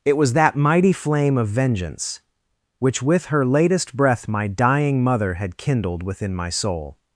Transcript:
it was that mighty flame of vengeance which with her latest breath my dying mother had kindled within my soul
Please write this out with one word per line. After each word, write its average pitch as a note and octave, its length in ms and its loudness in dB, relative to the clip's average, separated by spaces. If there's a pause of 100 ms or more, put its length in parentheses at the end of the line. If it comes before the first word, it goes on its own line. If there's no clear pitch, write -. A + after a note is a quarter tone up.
it C#3+ 140 2
was C#3 160 2
that D#3 220 4
mighty E3+ 380 4
flame D3 440 0
of A2+ 100 0
vengeance G#2 720 -4 (600)
which B2+ 220 -2
with E3+ 240 0
her D3 180 0
latest D#3+ 500 0
breath C3 320 0
my G#2+ 200 -2
dying C3 560 0
mother G#2+ 320 0
had F2+ 200 -8
kindled F#2 460 -2
within F#2+ 320 -6
my F2 160 -6
soul E2 480 -6 (180)